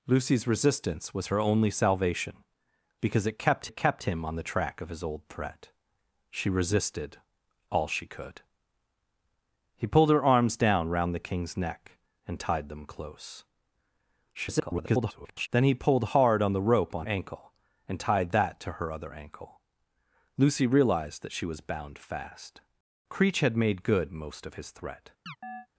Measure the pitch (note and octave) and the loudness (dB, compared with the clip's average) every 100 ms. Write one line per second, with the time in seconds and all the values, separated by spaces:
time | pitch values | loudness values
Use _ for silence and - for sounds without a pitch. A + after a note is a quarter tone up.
0 | - C3 B2+ C3 A#2+ A2 D3 - - D#2+ | 2 2 4 0 2 2 2 2 -4 -6
1 | - F#2+ - G2+ G#2+ G#2+ G#2+ - G#2 F#2 | -6 -6 -2 0 4 4 2 2 2 2
2 | F#2 F2 - - _ _ _ _ _ _ | 0 -2 -8 -12 _ _ _ _ _ _
3 | A2+ A2+ G#2 - - C#3 - - D3+ - | 0 0 -2 -2 0 0 -6 -2 -2 0
4 | - E2 D#2+ E2 D#2 - D#2 - E2 D#2+ | -4 -4 -4 -6 -4 -4 -4 -6 -12 -8
5 | E2+ D2+ _ - D2 - - _ _ _ | -8 -8 _ -10 -10 -12 -20 _ _ _
6 | _ _ _ - G#2 F#2 F2+ G2+ - - | _ _ _ -4 0 0 2 0 0 -8
7 | D2 - _ _ _ _ _ F2+ D2+ - | -10 -14 _ _ _ _ _ -2 -2 -6
8 | - - C2+ - _ _ _ _ _ _ | -8 -14 -14 -16 _ _ _ _ _ _
9 | _ _ _ _ _ _ _ _ A2 D#3 | _ _ _ _ _ _ _ _ 4 6
10 | D#3 D3+ C3+ B2 A#2+ - A2+ F#2+ E2 F2 | 6 6 6 6 4 2 2 4 2 0
11 | F2 E2+ - F2+ E2+ - E2+ D#2+ - _ | 0 -2 -4 -6 -4 -4 -6 -6 -20 _
12 | _ _ - E2 - D#2+ D2+ D2+ C#2+ - | _ _ -12 -8 -2 -4 -4 -12 -14 -12
13 | D2+ D2+ - - _ _ _ _ _ _ | -12 -14 -18 -20 _ _ _ _ _ _
14 | _ _ _ - - A#2+ - F2 E2+ A2+ | _ _ _ -10 -4 -4 -2 -6 0 0
15 | A2 - - - - A#2+ C3+ B2+ - C3 | 0 -10 -18 -12 -2 2 2 2 2 2
16 | A2 C#3 B2 G#2+ G2+ G2 G2+ A#2 F2 E2+ | 4 4 6 4 2 2 4 2 2 -4
17 | G#2 G2 - - - _ _ _ - G#2 | -4 -4 -6 -14 -16 _ _ _ -10 -6
18 | - G2+ F2+ G#2+ G2 - - - E2 D#2 | 0 0 2 2 0 -4 -10 -6 -6 -6
19 | D#2+ D2+ D2 - - _ _ _ _ _ | -10 -12 -16 -16 -20 _ _ _ _ _
20 | _ _ _ - C#3 - B2 C#3 B2 E2+ | _ _ _ 2 2 4 4 6 6 2
21 | D2+ - - - F2+ D#2+ - D#2+ D2 D2+ | -2 -10 -12 -6 -6 -6 -8 -8 -8 -16
22 | - D#2 C#2 - - - _ _ _ _ | -10 -10 -10 -16 -20 -20 _ _ _ _
23 | _ - F#3+ - C3+ A2+ A2+ F#2 - G2 | _ 0 0 2 0 2 0 0 2 2
24 | D2+ D#2+ D2+ - - - - - D#2 - | 0 -8 -10 -12 -14 -12 -16 -12 -12 -12
25 | - _ - - - - - | -20 _ -20 -16 -14 -14 -16